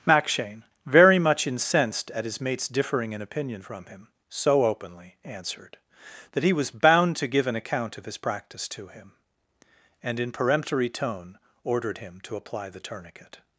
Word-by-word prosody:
Mackshane, 125 -9 +2 0.2
very 180 +6 +9
much 155 -2 +2
incensed 130 -2 0
at 110 0 -6
his 110 +1 -7
mate's 130 -1 -3
differing 120 -4 -2
in 105 - -9
opinion 115 0 -8
from 95 -1 -14
him, 95 +3 -21 0.2
so 140 -3 +2
openly, 90 -5 -5
answered, - - -10 0.6
that - - -3
he 185 - +5
was 145 -8 -1
bound 165 +8 +5
to 145 - -3
give 135 +1 +1
an 125 -3 -2
account 115 0 -5
of - - -16
his - - -9
practice - - -7
to - - -12
him; - - -22 0.9
and 120 -1 -5
in 120 0 -4
peremptory 130 0 0
tone, 95 -5 -8 0.3
ordered 120 -1 -3
him 90 -1 -16
to 110 - -9
apply 100 - -10
the - - -17
tourniquet. - - -15
120 Hz, 170 wpm, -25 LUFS, 110-145 Hz, 0.9 s, very